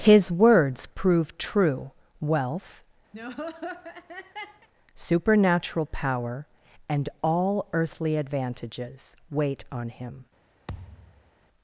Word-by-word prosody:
His 210 -4 +8
words 170 - +5
prove 170 -4 +1
true; 155 -10 0 0.3
wealth, 155 +2 -3 2.1
supernatural 175 -3 +2
power, 130 -2 -4 0.4
and 145 -1 -1
all 180 +5 0
earthly 160 -1 -1
advantages 130 -3 -6 0.2
wait 145 -2 -2
on 120 -3 -7
him. 125 +2 -13
150 Hz, 70 wpm, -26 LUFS, 130-175 Hz, 2.1 s, His